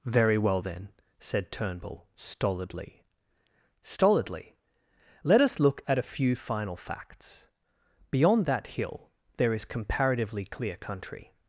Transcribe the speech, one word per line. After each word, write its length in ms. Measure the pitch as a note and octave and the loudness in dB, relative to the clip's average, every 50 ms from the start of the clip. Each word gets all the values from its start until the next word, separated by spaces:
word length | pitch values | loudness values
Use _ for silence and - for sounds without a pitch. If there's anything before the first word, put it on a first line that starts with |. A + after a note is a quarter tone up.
| _ | _
"Very 340 | B2+ A2 A#2+ A2+ A2 A2 | 2 2 4 4 4 4
well, 260 | G#2+ G#2 G#2 F#2+ F#2 F2+ | 4 2 2 0 0 -2
then," 260 | F#2 E2+ F2 G2 G2+ _ _ _ _ _ _ | -4 -8 -8 -12 -14 _ _ _ _ _ _
said 320 | - - - G#2+ F#2+ - | -8 -2 -2 -2 -2 -4
Turnbull, 560 | - - A2+ F#2+ F2+ F2+ - - - - - _ _ | -6 -4 -4 -4 -4 -6 -8 -10 -10 -12 -14 _ _
stolidly 840 | - - - - _ - G2+ F#2+ F2+ F#2 F2+ - E2+ E2 - - _ _ _ _ _ _ _ _ _ _ _ _ _ _ _ _ _ _ | -12 -10 -10 -4 _ -2 0 0 -2 -6 -8 -8 -10 -10 -10 -16 _ _ _ _ _ _ _ _ _ _ _ _ _ _ _ _ _ _
stolidly. 720 | - - - F#3+ G3+ G#3+ D3+ - - F#2 D#2+ - - _ _ _ _ _ _ _ _ _ _ _ _ - - - | -10 0 2 4 4 4 4 2 -2 -8 -10 -10 -16 _ _ _ _ _ _ _ _ _ _ _ _ -20 -8 4
"Let 160 | C#3 F#3+ A#3+ | 6 6 6
us 180 | C#4+ B3+ - | 6 4 2
look 240 | - D3 C#3 C3 - - | 4 4 4 4 2 -2
at 100 | - - | 0 0
a 120 | E3 - - | 0 0 -4
few 260 | - - C3+ B2+ B2 | -4 0 2 2 2
final 400 | - - - A#2 G#2+ G#2+ G2 F2+ | 0 -2 -4 -4 -2 -2 -4 -6
facts. 720 | - - - F2 - - _ - _ - - - - - _ _ _ _ _ _ _ _ _ _ _ - _ | -8 -8 -10 -10 -10 -10 _ -16 _ -12 -12 -12 -14 -16 _ _ _ _ _ _ _ _ _ _ _ -10 _
Beyond 340 | - C3 C#3+ F#3 A3+ A#3 F3+ | 2 4 6 6 6 4 2
that 320 | C#3 C3 G#2+ - - - | 2 0 -2 -4 -8 -4
hill 340 | - G#2 - - - - _ _ _ _ _ _ | -4 -4 -4 -6 -12 -16 _ _ _ _ _ _
there 160 | - B2+ A#2 A2+ | 2 2 2 2
is 100 | A2 - | 0 -4
comparatively 800 | - - B2 G#2 - - - C3+ C3+ B2+ A#2 A2+ G2 A2 G2+ G2 | -6 -6 -6 -2 -2 0 0 2 2 2 0 -2 -2 -4 -6 -6
clear 320 | - - - B2 G#2 F2 | -8 -8 -6 -6 -6 -6
country. 560 | - - - G2+ F#2 - - - - - - _ _ _ | -8 -10 -10 -10 -10 -10 -12 -14 -14 -16 -20 _ _ _